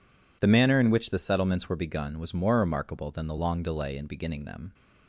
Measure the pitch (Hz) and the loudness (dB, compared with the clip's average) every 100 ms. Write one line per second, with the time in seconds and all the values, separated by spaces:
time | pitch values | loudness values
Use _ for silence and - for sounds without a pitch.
0 | _ _ _ _ 101 113 131 135 117 113 | _ _ _ _ 6 6 6 6 4 4
1 | - 92 - 95 95 90 - 85 82 78 | 0 -2 0 2 2 0 -2 -4 -4 -4
2 | 73 78 82 87 98 120 92 71 - 76 | -6 -8 -6 -2 0 2 2 -2 -6 -8
3 | 73 80 78 78 85 85 85 78 71 69 | -8 -6 -6 -2 -2 -2 -4 -4 -4 -6
4 | 73 76 82 76 73 50 95 _ _ _ | -10 -8 -6 -6 -10 -12 -14 _ _ _